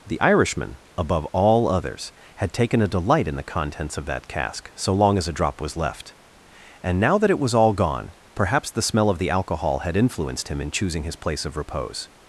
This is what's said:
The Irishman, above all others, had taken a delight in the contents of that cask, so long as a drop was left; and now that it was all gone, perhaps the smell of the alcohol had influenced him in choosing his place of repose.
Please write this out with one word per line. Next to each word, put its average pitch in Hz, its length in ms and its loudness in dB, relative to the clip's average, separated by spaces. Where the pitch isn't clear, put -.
The - 160 -4
Irishman, 117 580 2
above 78 280 0
all 107 420 4
others, 71 440 -2
had - 180 -4
taken 117 260 2
a 104 80 4
delight 98 400 2
in 71 80 -4
the 71 80 -6
contents 76 540 -6
of 71 80 -6
that 65 220 -6
cask, - 460 -8
so - 200 0
long 101 240 4
as 82 100 0
a 82 40 -4
drop 76 280 -2
was 76 160 -6
left; - 380 -6
and 90 180 0
now 147 180 4
that 208 120 2
it 180 100 2
was 120 140 0
all 110 200 6
gone, 69 400 0
perhaps 120 360 0
the 110 120 -4
smell 107 280 2
of 92 80 2
the 85 120 0
alcohol 80 500 0
had 85 180 -2
influenced 80 500 0
him 71 140 -4
in 73 100 -4
choosing 85 320 -2
his 80 140 -6
place 80 260 -4
of 76 140 -6
repose. 69 500 -8